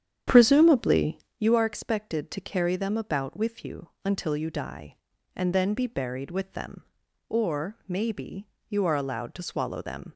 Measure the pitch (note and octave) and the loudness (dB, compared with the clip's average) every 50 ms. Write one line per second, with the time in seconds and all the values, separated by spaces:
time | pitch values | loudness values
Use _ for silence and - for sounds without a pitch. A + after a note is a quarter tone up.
0 | _ _ _ _ _ - - A#3+ A#3 - C4+ D4 D#4+ E4 D4+ A3+ - - D3+ D#3+ | _ _ _ _ _ 8 8 10 10 10 6 8 8 8 6 4 4 2 2 2
1 | D3+ D3+ - - _ _ _ _ G#3 A3 A#3 A#3 A3+ A3 - - - - A#3 G#3 | 2 0 -4 -8 _ _ _ _ 0 2 2 2 0 -2 -4 -10 -4 -4 -4 -4
2 | _ _ - D#3 D3+ - - F#3+ - - - F#3 F3 F3 F#3 F3+ F#3+ G3 G#3 A3 | _ _ -6 -6 -6 -6 -12 -12 -12 -6 -2 -2 0 0 -2 -2 -2 -4 -4 -4
3 | G#3+ _ D#3 C#3 C3+ C3+ - F#3 G#3+ A3+ - - - - D#2+ - - - _ _ | -4 _ -4 -4 -4 -6 -4 -4 -4 -4 -4 -8 -10 -10 -10 -10 -14 -18 _ _
4 | _ G3 G3+ - - D#3+ D3 D3+ D#3 D#3+ - D3+ C3 B2+ - - - D3 - _ | _ -2 -2 -2 -2 -2 -2 -2 -4 -4 -4 -6 -8 -6 -10 -12 -16 -16 -20 _
5 | _ _ _ _ _ _ _ - F3+ F3+ F3 F#3+ F#3 G3 G#3 A3+ B3+ A#3 _ - | _ _ _ _ _ _ _ -2 -2 2 2 2 0 0 0 -2 -4 -4 _ -4
6 | C3 B2 B2+ C3 C#3 - E3 F#3+ F#3+ _ _ - B1 - - - - _ _ _ | -4 -4 -6 -6 -8 -4 -4 -6 -6 _ _ -10 -10 -10 -12 -16 -18 _ _ _
7 | _ _ _ _ _ _ - A#3 A3+ F3+ D3+ D3 D3+ G3 A3 _ _ - F3 F#3 | _ _ _ _ _ _ -2 -2 0 0 -2 -2 -4 -6 -8 _ _ -6 -4 -2
8 | A3 A#3 G#3+ - B2+ - - F#3+ G#3 _ _ _ _ _ G#3 G3+ G3 E3+ D#3 C#3+ | -2 -4 -4 -6 -8 -8 -10 -12 -12 _ _ _ _ _ -2 0 2 2 0 0
9 | C#3 C3+ B2 A2+ A#2 B2+ - - F3 - - D3+ B2+ A#2 - F#2+ - - C2+ C#2+ | 0 -2 -4 -4 -6 -8 -10 -12 -12 -6 -4 -4 -4 -2 -4 -6 -6 -8 -8 -8
10 | - - - | -10 -12 -16